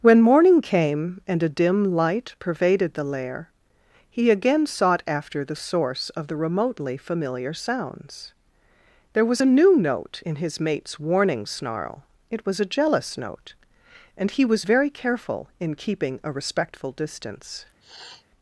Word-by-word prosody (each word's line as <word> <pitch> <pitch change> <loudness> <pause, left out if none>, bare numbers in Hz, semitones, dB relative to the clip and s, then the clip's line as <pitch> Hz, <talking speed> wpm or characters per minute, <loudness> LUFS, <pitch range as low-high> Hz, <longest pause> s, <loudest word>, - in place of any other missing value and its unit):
When 230 -1 +9
morning 310 +9 +8
came 170 - -1
and 170 -3 -1
a 165 - +2
dim 180 +5 +2
light 165 +8 0
pervaded 180 +1 +1
the 150 - -4
lair, 140 +2 -7 0.6
he 235 -1 +3
again 260 +9 +3
sought 185 -10 +1
after 145 -2 -4
the 155 - -8
source 155 -5 -3
of 160 0 -7
the 160 - -7
remotely 160 - -2
familiar 140 -5 -5
sounds. 240 +9 -7 0.8
There 220 0 +4
was 245 +3 +1
a 265 -1 +6
new 365 +7 +8
note - - -1
in 165 -5 -5
his 160 0 -6
mate's 155 -2 -4
warning 165 - +1
snarl. 135 +2 -8 0.2
It 225 -2 -7
was 195 +1 -3
a 195 -3 -1
jealous 305 +4 0
note, - - -12 0.6
and 195 +1 -1
he 275 +5 +2
was 220 -6 +1
very 255 +10 +3
careful 245 -5 -5
in 160 -4 -5
keeping 150 -8 -5
a 150 - -5
respectful 140 0 -5
distance. 155 +4 -10
175 Hz, 150 wpm, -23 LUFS, 150-230 Hz, 0.8 s, When